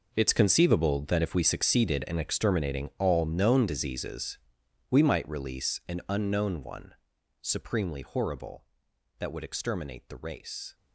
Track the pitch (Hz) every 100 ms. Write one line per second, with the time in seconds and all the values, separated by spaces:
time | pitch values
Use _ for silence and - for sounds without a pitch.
0 | _ - 110 - 101 - 170 95 78 71
1 | 73 85 80 90 82 82 - 123 101 71
2 | - 82 76 - 107 87 71 69 71 _
3 | 95 85 80 85 104 135 107 71 71 64
4 | 52 58 - - _ _ _ _ _ 131
5 | 151 87 - 76 67 65 - - - 87
6 | - 101 101 101 104 85 60 50 - -
7 | _ _ _ _ - - - 117 92 71
8 | - 131 101 69 57 50 _ _ _ _
9 | _ _ 82 78 78 - - 98 73 62
10 | _ 69 80 69 - - - _ _